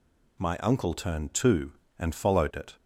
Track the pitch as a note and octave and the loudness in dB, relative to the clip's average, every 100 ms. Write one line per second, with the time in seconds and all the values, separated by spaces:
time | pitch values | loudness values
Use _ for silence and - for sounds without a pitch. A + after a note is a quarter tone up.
0 | _ _ _ _ F#2 E2+ G#2+ B2+ F2 D#2+ | _ _ _ _ -4 -2 0 0 0 -4
1 | F2+ D#2+ D2+ - C3 F2 C#2 - _ - | -4 -4 -4 2 4 2 0 -12 _ -6
2 | E2+ - G2+ F#2+ D2 D2 - - | -6 0 2 4 2 -4 -12 -18